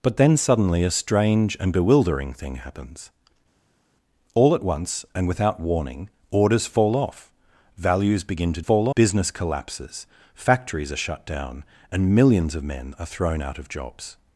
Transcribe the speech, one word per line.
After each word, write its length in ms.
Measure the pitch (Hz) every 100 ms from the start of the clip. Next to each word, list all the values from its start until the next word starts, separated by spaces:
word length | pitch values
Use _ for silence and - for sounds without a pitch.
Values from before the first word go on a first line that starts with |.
But 140 | 127 113
then 180 | 139
suddenly 480 | 156 - 113 95 85
a 80 | 90
strange 640 | - - 104 107 110 107 -
and 120 | 92
bewildering 640 | 90 90 143 90 69 67
thing 220 | 65 69
happens. 560 | 64 65 - 65 71 - _ _ _ _ _ _ _ _ _ _ _ _
All 180 | 117 139
at 100 | 165
once, 420 | 95 78 90 - -
and 120 | 92 92
without 340 | 90 107 -
warning, 480 | 82 85 67 65 98 _ _
orders 380 | 101 104 110 -
fall 300 | - 107 123
off, 340 | 135 - - _ _ _ _ -
values 480 | 90 92 101 104
begin 260 | 87 85 85
to 80 | 85
fall, 300 | 80 107 113 127
business 340 | 107 104 90
collapses, 760 | - 85 73 - - 65 - - _ _
factories 580 | - - 127 - 80 71
are 120 | 73
shut 240 | - 76 -
down, 360 | 73 67 65 - _ _
and 240 | 92 95 104
millions 400 | 135 104 80 80
of 80 |
men 320 | 71 67 65 -
are 80 | 85
thrown 380 | - 87 78
out 160 | 69 71
of 100 | 76
jobs. 480 | 76 64 - - - _